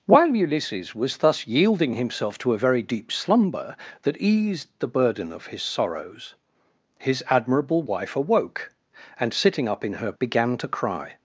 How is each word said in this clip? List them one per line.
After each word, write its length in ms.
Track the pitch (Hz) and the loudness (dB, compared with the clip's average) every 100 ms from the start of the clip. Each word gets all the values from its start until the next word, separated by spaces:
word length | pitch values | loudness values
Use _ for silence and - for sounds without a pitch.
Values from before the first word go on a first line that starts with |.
| - | 8
While 280 | 285 339 | 6 8
Ulysses 600 | 233 165 151 - 101 82 | 2 2 0 -2 -8 -8
was 220 | 107 131 - | -4 -4 2
thus 280 | 156 - | 2 2
yielding 480 | - 123 208 196 147 | -2 2 4 4 0
himself 460 | 110 120 - 104 - | 0 -4 -2 -6 -2
to 140 | 127 | -2
a 40 | 107 | 2
very 240 | 127 123 | 2 2
deep 300 | 101 113 - | -2 -6 -6
slumber 640 | - - 233 196 117 - - - - | -8 2 4 4 -2 -10 -14 -18 -4
that 160 | - - | -4 0
eased 520 | 196 214 214 170 - _ | 2 2 0 -4 -8 _
the 80 | 123 | -4
burden 440 | 131 127 104 82 | 2 0 0 -8
of 160 | 87 - | -10 -12
his 140 | 107 | -10
sorrows, 720 | - - 101 80 82 - - - _ _ _ _ _ _ | -8 -2 -2 -4 -10 -16 -20 -20 _ _ _ _ _ _
his 260 | 131 131 - | -4 -4 2
admirable 540 | 131 117 131 139 165 | 0 2 0 2 -2
wife 340 | 131 92 95 | 0 -4 -4
awoke, 580 | - 156 214 87 - - _ _ - - - | -4 2 0 0 -10 -14 _ _ -20 -20 -4
and 140 | 120 | -4
sitting 340 | - 196 - 117 | 2 0 2 -2
up 160 | 101 | -2
in 120 | 110 | -4
her 180 | 101 110 - | -4 -8 -4
began 360 | 120 117 120 123 | -2 0 0 -2
to 140 | 123 | -4
cry. 440 | - 113 85 73 - | -4 -4 -4 -10 -14